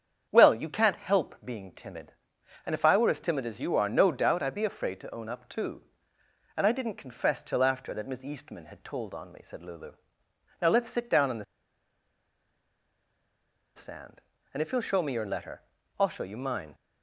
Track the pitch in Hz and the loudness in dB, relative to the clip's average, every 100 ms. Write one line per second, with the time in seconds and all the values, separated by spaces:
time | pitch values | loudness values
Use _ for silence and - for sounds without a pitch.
0 | _ _ _ 220 185 113 151 - 214 170 | _ _ _ 10 10 8 -4 2 2 0
1 | - 190 - - 107 113 95 - 101 85 | 0 2 2 -10 -10 -8 -10 -12 -10 -10
2 | 73 _ _ _ _ - - 156 156 196 | -12 _ _ _ _ -14 -6 2 4 6
3 | 226 151 - 147 117 107 156 143 101 120 | 4 2 -2 -2 -4 -6 0 2 2 4
4 | 190 131 120 170 139 139 214 - 104 95 | 4 4 2 2 -2 -2 -6 -2 -4 -4
5 | 113 117 110 123 - - 175 78 _ _ | -10 -10 -8 -10 -8 -6 -6 -6 _ _
6 | _ _ _ _ _ - 190 240 233 180 | _ _ _ _ _ 0 0 2 -4 -6
7 | 135 - 175 131 - 131 131 131 - 95 | -12 -2 -2 -2 -4 2 2 0 -6 -6
8 | 110 127 135 147 - 95 78 101 - 135 | -6 -8 -8 -10 -10 -14 -12 -16 -8 -8
9 | 107 85 90 - - 80 87 85 78 - | -6 -8 -12 -16 -14 -12 -10 -12 -12 -16
10 | _ _ _ _ _ _ 170 220 233 240 | _ _ _ _ _ _ 2 2 0 -6
11 | 233 156 135 113 104 _ _ _ _ _ | 2 2 2 -2 -8 _ _ _ _ _
12 | _ _ _ _ _ _ _ _ _ _ | _ _ _ _ _ _ _ _ _ _
13 | _ _ _ _ _ _ _ - - 80 | _ _ _ _ _ _ _ -18 -14 -14
14 | 69 - _ _ _ 139 156 254 - 196 | -14 -20 _ _ _ -6 -2 -2 0 0
15 | 151 120 104 92 82 71 _ _ _ - | 0 -2 -2 -6 -6 -14 _ _ _ 0
16 | 196 - 95 110 135 117 78 73 _ _ | 0 0 -8 -6 -6 -6 -8 -18 _ _